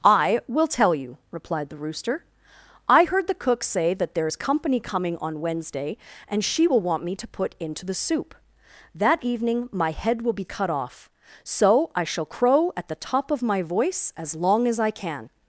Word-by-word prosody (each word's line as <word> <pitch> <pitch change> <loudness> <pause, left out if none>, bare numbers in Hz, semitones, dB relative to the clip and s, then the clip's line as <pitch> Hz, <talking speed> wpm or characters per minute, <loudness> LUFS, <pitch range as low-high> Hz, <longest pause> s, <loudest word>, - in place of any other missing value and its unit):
"I 210 +3 +6
will 315 +7 +2
tell 215 - +4
you," 130 -1 -10
replied 160 -3 -5
the 155 - -13
rooster. 155 - -5 0.6
"I 345 - +10
heard 375 +2 0
the 385 - 0
cook 245 -2 0
say 175 -2 +1
that 190 - -4
there 160 -2 +1
is 155 - -2
company 280 -2 0
coming 180 -5 -3
on 155 -1 -6
Wednesday 165 - -4 0.3
and 210 +1 -1
she 325 - +4
will 255 -9 +5
want 170 -4 -1
me 175 +2 -4
to 230 +4 -9
put 190 - -4
into 160 +2 -7
the 190 0 -4
soup. 320 - -2 0.6
That 320 -4 +3
evening 240 0 -1
my 165 -5 0
head 230 +7 -1
will 235 -1 +1
be 200 - -6
cut 190 +1 -4
off, 140 -6 -5 0.3
so 235 +11 +4
I 180 - +1
shall 160 0 -3
crow 275 - +3
at - - -7
the - - -6
top 270 +3 -2
of 290 -4 0
my 205 -6 +1
voice 180 - -1
as 160 -1 -6
long 200 +8 +3
as 235 -1 +1
I 215 0 +2
can." 155 - -8
195 Hz, 200 wpm, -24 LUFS, 165-245 Hz, 0.6 s, I